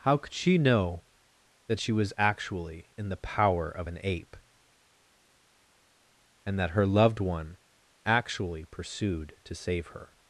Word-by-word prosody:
How 140 +1 +6
could - - -14
she 180 0 +4
know 105 - +3 0.6
that 110 -2 0
she 115 - -1
was 105 -3 +1
actually 95 -5 -1
in 105 -2 -7
the 95 - -5
power 90 -6 +2
of 90 -1 -8
an 85 0 -9
ape, 95 -3 -4 2.1
and 100 0 -2
that 90 -2 0
her 100 +2 +4
loved 110 +3 +6
one 85 -3 -4 0.5
actually 80 -3 +1
pursued 85 -5 -6
to - - -12
save 90 -1 -4
her? - - -18
95 Hz, 140 wpm, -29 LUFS, 85-105 Hz, 2.1 s, How